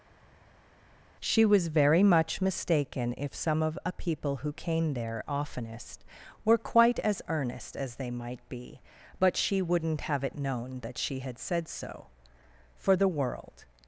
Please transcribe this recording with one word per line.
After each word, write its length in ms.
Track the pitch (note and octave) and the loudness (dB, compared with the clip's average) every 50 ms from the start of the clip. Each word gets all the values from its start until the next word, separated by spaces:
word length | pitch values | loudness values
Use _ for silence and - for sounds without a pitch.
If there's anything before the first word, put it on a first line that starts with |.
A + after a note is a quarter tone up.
| _ _ - _ - - - - - - - - _ _ _ _ - - - - - - - - | _ _ -20 _ -20 -20 -20 -20 -20 -20 -20 -20 _ _ _ _ -20 -20 -20 -20 -20 -20 -20 -10
She 260 | - - - A3 A3+ | -6 0 4 4 6
was 220 | G#3 G#3 G3 E3+ | 6 6 4 4
very 360 | E3 D3+ D#3 C#3+ C#3+ D#3 F3 G3+ | 2 4 4 6 6 6 6 6
much 380 | G3+ F3+ D#3+ D#3+ - - - | 6 6 4 4 2 -2 0
mistaken 720 | F#3 F#3+ - - - - E3+ D3 C#3+ - - C#3 A#2+ A#2+ - | 0 0 0 -2 0 2 2 2 2 -2 -4 -4 -2 -2 -2
if 180 | - D3 C#3+ - | -4 -6 -6 -6
some 260 | - - E3 D#3 D#3 | -4 -2 0 0 2
of 160 | D#3 D#3+ D#3+ E3 - | 0 0 -2 -4 -6
a 60 | F3+ | -6
people 460 | - - - F3 D#3 - - C#3+ C#3 | -4 -2 -2 -2 -2 0 -2 -4 -2
who 160 | B2 - D3+ C#3+ | -2 -4 -6 -6
came 400 | - - E3+ D#3+ E3 E3 D#3 C#3 | -4 -4 -2 0 0 0 0 -2
there 300 | B2+ A#2 A2+ A2+ A2+ - | -2 -4 -4 -6 -6 -6
oftenest 760 | - C#3+ C#3+ D3 - - C3+ A2+ A2+ A2+ - - - - - - - - - - - - - - | -4 -4 -4 -4 -4 -6 -8 -6 -6 -10 -12 -12 -14 -16 -18 -20 -20 -20 -20 -20 -20 -20 -4 2
were 120 | A3 A3+ | 2 2
quite 420 | A3+ - - - A#3 A#3 A#3+ A#3+ - | 2 2 2 4 6 6 6 4 0
as 220 | - G#3 G3+ - - | 0 -2 -2 -2 -4
earnest 480 | - D#3+ D#3 C#3 A#2+ - - - - - | -4 -2 -2 0 -2 -4 -6 -12 -10 -6
as 200 | - C3+ B2 A#2 | -6 -6 -6 -6
they 140 | - C3 B2 | -6 -6 -4
might 380 | B2 A#2+ A#2+ A#2+ B2+ B2 - | -4 -6 -6 -8 -10 -10 -10
be, 320 | _ C3 A#2+ B2 B2+ - - - - - - - - - - | _ -10 -10 -10 -12 -16 -18 -20 -20 -20 -20 -20 -20 -2 2
but 160 | F#3 F#3 - | 2 2 2
she 260 | - - - G3 F#3+ | 2 -2 0 0 0
wouldn't 400 | F#3 E3 F3 E3+ D#3 E3 D#3+ D3 | 2 2 0 2 2 0 -2 -2
have 220 | - - D3+ C3+ C#3 | -2 -2 -2 0 -2
it 140 | C3 - | -4 -4
known 420 | C#3+ C#3 C#3 C3 A#2+ A#2 C3 C3 B2+ | -2 -2 -2 -2 -2 -4 -6 -8 -8
that 180 | A#2+ A#2 B2+ | -8 -8 -6
she 220 | - - - C#3 C3 | -6 -6 -4 -4 -6
had 180 | A#2+ C3+ A#2+ | -6 -6 -8
said 300 | - - - F3 E3+ E3 | -8 -6 -2 -2 -2 -2
so, 400 | - - - - - - - - - - _ - - - - _ - - - - - _ | -4 -10 -10 -10 -10 -10 -12 -16 -20 -20 _ -20 -20 -20 -20 _ -20 -20 -20 -20 -20 _
for 180 | - - G3 F#3+ | -2 2 4 4
the 120 | F3 G3 | 6 4
world. 580 | G3 E3+ D3 C3+ B2 - - - - _ - - - _ _ - | 2 2 0 0 -2 -2 -6 -12 -16 _ -20 -20 -20 _ _ -20